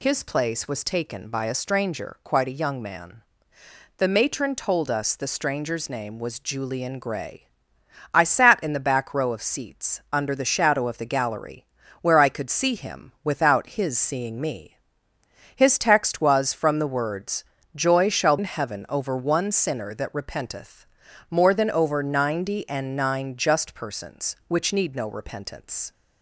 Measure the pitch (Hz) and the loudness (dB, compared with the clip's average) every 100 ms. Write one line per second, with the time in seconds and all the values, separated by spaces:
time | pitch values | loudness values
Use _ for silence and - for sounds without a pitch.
0 | 262 285 - 147 120 117 - 143 - 180 | 0 -2 -2 0 0 -2 -6 -6 -2 -2
1 | 160 101 107 113 113 127 - 196 196 151 | -4 -10 -6 -4 -2 -4 -2 0 0 -4
2 | - - - 139 131 135 151 135 107 92 | -8 -12 0 0 0 -2 -4 -4 -8 -10
3 | 87 113 _ _ _ _ - - - _ | -14 -20 _ _ _ _ -20 -20 -20 _
4 | 190 196 285 - 277 262 - 175 151 110 | 2 4 2 0 -2 -2 0 0 0 -2
5 | 104 - 139 - 143 143 151 165 151 123 | -2 -4 -6 -4 -4 -4 -4 -6 -6 -8
6 | 104 113 120 113 - 135 131 131 127 131 | -8 -6 -6 -6 -6 -6 -4 -6 -6 -6
7 | 120 104 78 - _ _ _ _ _ - | -6 -6 -6 -12 _ _ _ _ _ -20
8 | - 165 170 - 247 - 156 147 139 135 | 2 2 4 6 6 6 2 -2 2 0
9 | - 143 127 110 - - 107 - - - | 2 0 0 -2 -6 -8 -10 -10 -8 -10
10 | _ 143 139 135 131 - 165 143 120 113 | _ -2 -2 -2 -2 4 4 4 0 -4
11 | 117 135 120 107 98 135 _ _ - - | -4 0 0 -4 -10 -16 _ _ -20 -4
12 | 170 160 143 - 131 - 269 240 113 69 | 6 8 8 4 -6 -2 -2 -2 -8 -12
13 | 135 _ 151 143 156 135 - - 180 120 | -16 _ -4 4 4 4 2 -4 -2 -2
14 | - 131 117 113 151 101 78 _ _ _ | -4 -4 -6 -4 -6 -6 -14 _ _ _
15 | _ _ _ _ - - 269 - 233 214 | _ _ _ _ -20 4 4 4 6 6
16 | - - 147 135 135 - 160 151 151 127 | 4 2 4 4 2 0 2 2 -2 -2
17 | 113 98 - - _ _ _ 143 170 175 | -2 -4 -6 -10 _ _ _ -2 2 4
18 | 196 - 165 147 202 - 127 101 - 143 | 2 2 2 2 0 -4 -4 -6 -4 -4
19 | 135 131 131 156 202 202 - 131 101 110 | -2 -4 0 0 0 -2 -2 -4 -6 -6
20 | 135 147 - 156 123 101 - - _ _ | -6 -6 -6 -8 -8 -12 -16 -20 _ _
21 | - - - 170 180 196 214 - 156 147 | -20 -20 -4 4 4 6 2 2 2 0
22 | 139 143 143 160 180 208 - 139 135 139 | 0 0 2 0 -2 -4 -4 -6 -4 -2
23 | 135 135 135 123 156 156 - - 110 - | -2 -2 -6 -2 2 2 0 -10 -12 -10
24 | 80 - - - _ 170 - 202 175 131 | -14 -10 -10 -10 _ -2 0 0 -2 -4
25 | 107 107 - 104 101 - - - - _ | -6 -8 -8 -10 -10 -14 -12 -10 -10 _
26 | _ _ | _ _